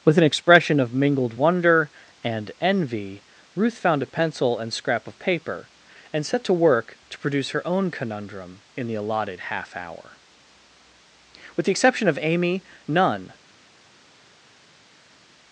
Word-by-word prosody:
With 160 +1 +5
an 180 - +8
expression 160 +1 +6
of 125 -2 0
mingled 135 -3 +1
wonder 165 +3 +4 0.3
and 110 -4 -5
envy, 120 - -2 0.3
Ruth 225 +5 0
found 170 -9 +1
a 125 - -4
pencil 155 -7 -1
and 115 0 -8
scrap 115 +1 -2
of 115 0 -17
paper, 180 -4 -4 0.4
and 155 -1 -2
set 245 +7 -2
to 195 - +2
work 165 -10 +2
to - - -12
produce 140 -3 -2
her 150 - -4
own 185 +1 -1
conundrum 100 - -10 0.2
in 130 -3 -5
the 115 - -5
allotted 105 -3 -4
half - - -7
hour. - - -13 1.4
With 170 - -1
the 200 - +3
exception 240 +3 +3
of 160 -5 +2
Amy, 175 +4 0 0.2
none 145 - +1
150 Hz, 140 wpm, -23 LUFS, 115-175 Hz, 1.4 s, an